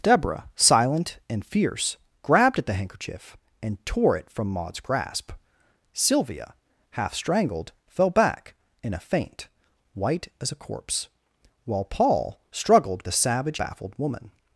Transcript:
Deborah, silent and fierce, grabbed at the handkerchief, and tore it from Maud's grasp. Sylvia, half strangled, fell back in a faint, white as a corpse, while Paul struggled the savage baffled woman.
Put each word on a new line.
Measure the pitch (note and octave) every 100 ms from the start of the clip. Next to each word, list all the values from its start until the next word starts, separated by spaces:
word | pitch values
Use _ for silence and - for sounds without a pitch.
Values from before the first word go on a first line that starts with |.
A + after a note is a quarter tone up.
Deborah, | G3+ A#3+ B2 D#2+ -
silent | - - A#2 B2 D#3 F3 - -
and | A2
fierce, | - G#3 E3+ - - - _ _
grabbed | - E3+ B3+ B3+
at |
the | -
handkerchief, | G2 F#2+ - - - - - _ _
and | A2+ G2+
tore | - A#3+ G#3+ F2+
it | -
from | - G2+
Maud's | F#2+ E2+ -
grasp. | - C3 D#2 - - - _ _ _ _ _
Sylvia, | - - C#4 C3 C#2+ A1+ _ _ _ _
half | - G2
strangled, | - - F#3+ D#3+ E2 - _ _
fell | - F#3
back | G3 F#3 - - _ _ _
in | A#2+
a | F2
faint, | - F3 G2+ - - _ _ _ _
white | G#2 G2+ F3 - _
as | B2+
a | -
corpse, | - - - - - _ _ _ _ _
while | - G2+
Paul | G2 - B3+ F2+ - - _
struggled | - - A3 F#2+ F#2
the | -
savage | - B2+ A#2+ D3 D3+
baffled | - - G2 -
woman. | D3 B2 G#2 _ _